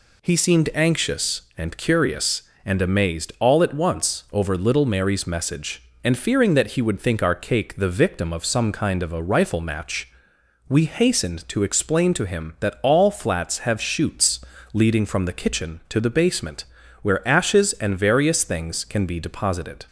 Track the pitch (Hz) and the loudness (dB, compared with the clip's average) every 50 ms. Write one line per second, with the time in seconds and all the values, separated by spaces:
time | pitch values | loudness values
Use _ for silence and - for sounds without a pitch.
0 | _ _ _ _ - - 175 160 - - 170 165 151 - - 147 160 165 160 - | _ _ _ _ -2 0 0 2 4 4 4 4 4 2 0 2 2 2 2 0
1 | - - 71 - - - - - - _ _ - 82 82 - - - - 165 165 | -2 -4 -4 -4 -4 -4 -4 -6 -10 _ _ -8 -8 -8 -8 -4 0 2 2 2
2 | 147 - 73 73 - - - - - _ _ _ _ 110 95 92 95 90 95 101 | 2 0 -2 -2 -4 -4 -4 -4 -8 _ _ _ _ -2 0 0 2 2 2 2
3 | 101 90 82 80 - - - _ 113 123 139 160 175 - 135 143 165 185 131 80 | 2 2 0 -4 -8 -10 -6 _ 2 4 6 4 4 2 0 -2 -2 -2 -2 -2
4 | - - - - - _ - 104 98 95 95 90 92 113 131 147 147 127 101 95 | -4 -4 -6 -6 -12 _ -2 -2 0 0 0 2 2 2 4 4 2 2 2 0
5 | 95 98 98 95 - - 85 82 - - 85 76 78 - - - - _ _ _ | 0 0 0 -2 -2 -4 -4 -4 -4 -6 -8 -8 -10 -10 -12 -12 -16 _ _ _
6 | - 123 127 - - - 254 277 247 208 156 139 107 107 - 135 117 110 101 92 | -2 -2 -2 0 0 0 2 4 4 4 4 4 2 2 -2 0 0 0 0 0
7 | - 123 113 107 98 90 90 - - - 127 110 95 - - - 98 92 87 101 | 0 0 0 2 2 0 0 -2 -2 0 0 0 0 -2 -4 -2 -2 -2 2 2
8 | 156 196 - - 98 82 85 82 - - - 127 117 107 - - 107 101 95 90 | 2 2 2 -4 -4 -4 -4 -6 -4 -2 -2 0 0 0 -2 -2 -2 -2 0 -2
9 | 87 80 85 82 82 87 107 151 190 - - 85 82 82 76 78 - - - - | -2 -4 -4 -6 -2 0 2 2 2 0 -2 -6 -4 -6 -8 -8 -8 -8 -8 -8
10 | - - _ - _ _ _ _ _ _ _ _ _ - 127 151 160 - - - | -8 -12 _ -20 _ _ _ _ _ _ _ _ _ 2 2 2 2 2 0 2
11 | 233 254 240 - - 90 85 85 - - - 110 101 92 - - - - 151 165 | 2 2 2 0 -2 -4 -6 -8 -10 -6 -2 -2 0 0 0 -4 -2 0 0 2
12 | 175 180 175 - 120 87 95 82 80 80 82 _ 110 101 - - - 131 151 170 | 2 2 2 0 -2 -4 -4 -8 -8 -10 -8 _ -4 -4 -4 0 2 4 4 6
13 | 196 208 202 - - 113 92 87 82 - - - - 123 113 107 - - - - | 4 4 2 -2 -2 -2 -2 -2 -2 -4 -6 -4 -2 -2 -2 -2 -2 -4 -2 0
14 | 156 107 - - - - - - - - - - - - - 104 110 113 110 110 | -2 -2 0 0 0 0 0 -4 -10 -18 -20 -20 -18 -4 0 2 4 4 4 2
15 | 104 - - 98 92 90 - - - 226 - - 92 80 80 82 - _ - 110 | 0 0 0 -2 -2 -2 -4 -4 -4 -4 -4 -4 -6 -8 -10 -14 -16 _ -2 0
16 | 113 120 120 160 170 180 - - - 80 73 - - - - - - - - - | 0 2 0 2 2 2 0 -2 -8 -8 -12 -12 -18 -18 -20 -20 -20 -20 -20 -6
17 | - 101 95 - - 117 139 170 180 - - 202 202 202 - - 110 101 98 90 | 0 0 0 0 2 2 2 2 2 4 4 4 4 2 -4 -4 -2 -2 -2 2
18 | 101 101 113 135 143 156 165 - - - 98 82 82 82 80 - - - - 107 | 2 4 4 4 2 2 0 0 -2 -2 -4 -4 -4 -6 -8 -8 -10 -4 -2 -2
19 | 98 85 87 82 78 85 - - 107 98 90 90 78 - 71 - - _ | -2 -2 -4 -6 -6 -8 -8 -4 -2 -2 -2 -2 -6 -10 -14 -16 -20 _